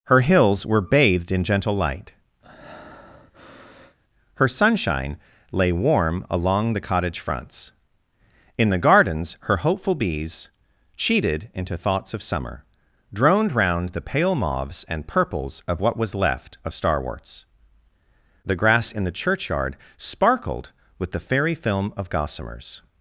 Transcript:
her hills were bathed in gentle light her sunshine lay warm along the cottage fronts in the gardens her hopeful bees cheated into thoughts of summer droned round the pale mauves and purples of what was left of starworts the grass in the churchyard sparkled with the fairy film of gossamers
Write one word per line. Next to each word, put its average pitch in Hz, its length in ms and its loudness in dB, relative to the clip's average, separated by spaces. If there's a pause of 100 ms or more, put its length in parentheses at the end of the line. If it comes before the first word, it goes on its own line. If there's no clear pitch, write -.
her 131 160 6
hills 123 440 6
were 110 160 2
bathed 92 500 2
in 92 120 2
gentle 101 320 0
light 80 380 -4 (2250)
her 131 140 4
sunshine 73 720 0 (340)
lay 92 200 4
warm 90 580 2
along 95 440 0
the 104 60 -2
cottage 87 400 -2
fronts - 520 -8 (840)
in 110 120 4
the 95 80 2
gardens 107 640 2
her 98 160 0
hopeful 185 360 -2
bees 80 560 -4 (460)
cheated 101 580 0
into 92 220 -6
thoughts - 380 -2
of 104 80 -8
summer 64 420 -6 (480)
droned 160 420 2
round 87 360 0
the 85 100 -6
pale 175 340 -2
mauves 69 540 -4
and 80 200 -6
purples 76 600 -2
of 87 140 -2
what 110 180 0
was 107 180 -4
left 78 480 -2
of 82 100 -6
starworts 69 760 -4 (1000)
the 95 100 -2
grass 110 360 2
in 107 120 -4
the 87 140 -4
churchyard 71 600 -4 (200)
sparkled 196 720 -2 (260)
with 90 140 -4
the 87 80 -4
fairy 147 360 0
film 101 400 -2
of 95 140 -8
gossamers 60 720 -6 (180)